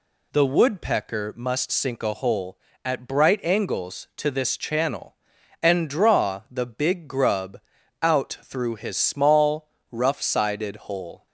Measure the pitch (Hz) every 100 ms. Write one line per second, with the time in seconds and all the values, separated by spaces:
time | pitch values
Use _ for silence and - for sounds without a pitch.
0 | _ _ _ 147 139 143 247 196 - 113
1 | - 110 104 107 127 127 - - 131 117
2 | 110 104 123 107 92 - _ _ 127 131
3 | 127 139 156 202 160 202 180 107 90 -
4 | - - 151 131 127 - - 151 160 104
5 | - _ _ _ _ _ 170 175 156 143
6 | 220 175 104 98 _ 127 123 - 151 180
7 | 151 135 127 98 95 98 _ _ _ _
8 | 165 151 127 - - 135 120 110 117 98
9 | - 143 143 151 151 151 _ _ _ 113
10 | 127 143 - 113 107 104 107 101 - 98
11 | 87 92 _